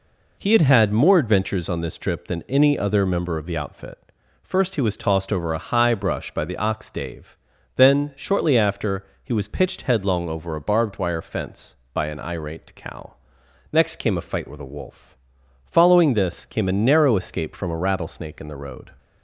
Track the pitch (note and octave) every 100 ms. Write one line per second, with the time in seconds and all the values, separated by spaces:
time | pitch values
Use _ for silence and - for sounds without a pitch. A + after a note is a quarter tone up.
0 | _ _ _ _ G3 A3 C#3 B2+ G#2+ G#2+
1 | D#3 F#3+ A2+ G2+ F#2 F#2+ E2+ E2+ E2 -
2 | - E2+ - E2+ - C3+ D3 C#3+ G#2 G2+
3 | F#2+ F2 F2 D#2+ D#2+ E2 D2 - - -
4 | _ _ _ _ _ F#3 F#3 - A#2 -
5 | - G2 - F#2+ E2 D#2+ - A#2+ A#2+ A2
6 | F#2+ C#2 - - D#2 F2+ G#2+ G#2+ - -
7 | C2+ A#1 - _ _ _ _ - C3 C#3+
8 | D3 - - G3+ E3+ B2 G#2 - G#2 F#2+
9 | _ _ - A2+ G2 - F#3 - - A2+
10 | F#2+ F2+ E2+ D#2+ E2 D#2 D2 G#2+ A2+ F#2+
11 | F2 E2+ - F#2+ D2+ - - _ _ E2
12 | D2+ D2+ - E2+ D2+ D#2+ - - - -
13 | - _ _ _ _ _ _ D#3 D#3+ -
14 | - F2+ - F2 - C#2+ C2+ C#2+ B1+ _
15 | _ _ _ _ _ _ _ E3 F3 F3+
16 | D#3+ G#2+ F2+ - - - F#2 G2 A#2 D#3
17 | D3 G2+ - - D#2+ - F2 E2 F#2+ F#2+
18 | E2 - D#2+ - D2+ C#2+ C#2 B1+ - -
19 | _ _